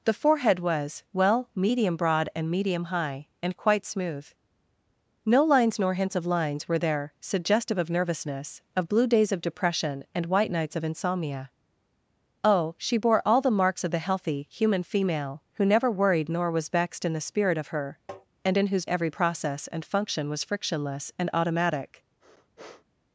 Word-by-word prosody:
The 225 - +3
forehead 290 -6 +4
was, 155 -4 -3
well, 210 +6 +3
medium 205 -2 +1
broad 160 -1 +1
and 160 0 -3
medium 180 -1 -1
high, 155 -5 -4
and 180 +1 -3
quite 210 -2 +2
smooth. 170 -8 -5 1.0
No 250 +6 +7
lines 260 -8 +5
nor 185 -3 +1
hints 190 +1 -2
of 180 -2 -1
lines 160 -4 -1
were 165 -1 +1
there, 150 -3 -2
suggestive 205 +4 0
of 170 -1 -1
nervousness, 160 -5 -3
of 185 -2 0
blue 225 +7 +4
days 220 -4 +4
of 190 -3 -1
depression 165 -4 -2
and 175 -1 -1
white 195 +5 +2
nights 160 -2 -3
of 165 - -3
insomnia. 160 -5 -3 0.9
Oh, 180 -6 +4
she 240 - 0
bore 225 -1 +4
all 230 +5 +5
the 265 -1 +2
marks 190 -3 +2
of 175 - -2
the 170 - 0
healthy, 165 -5 -3
human 215 -5 +1
female, 160 -7 -2
who 205 - +1
never 225 +5 +4
worried 190 -6 +2
nor 170 +1 0
was 165 -1 -2
vexed 175 0 -1
in 170 - 0
the 160 - -4
spirit 185 -1 0
of 155 - -6
her, 145 -3 -6 0.5
and 190 +1 +3
in 200 - +3
whose 190 -3 -1
every 170 -2 0
process 155 -3 -2
and 160 -2 -7
function 200 -7 -2
was 150 0 -2
frictionless 145 -7 -4
and 180 -1 -1
automatic. 165 -3 -1
175 Hz, 170 wpm, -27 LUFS, 160-200 Hz, 1.0 s, No